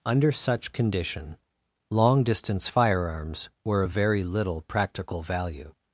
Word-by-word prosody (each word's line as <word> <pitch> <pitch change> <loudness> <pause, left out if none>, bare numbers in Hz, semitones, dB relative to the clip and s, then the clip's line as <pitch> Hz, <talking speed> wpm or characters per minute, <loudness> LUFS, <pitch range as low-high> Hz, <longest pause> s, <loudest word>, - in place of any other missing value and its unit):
Under 135 +6 +4
such 125 -4 -1
condition 85 -8 -2 0.5
long 120 +5 +6
distance 105 -5 0
firearms 85 -9 0 0.2
were 100 -3 +2
of 95 -2 0
very 100 +1 +1
little 90 -3 -2
practical 85 +1 -3
value. 80 -3 -6
95 Hz, 120 wpm, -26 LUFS, 85-115 Hz, 0.5 s, long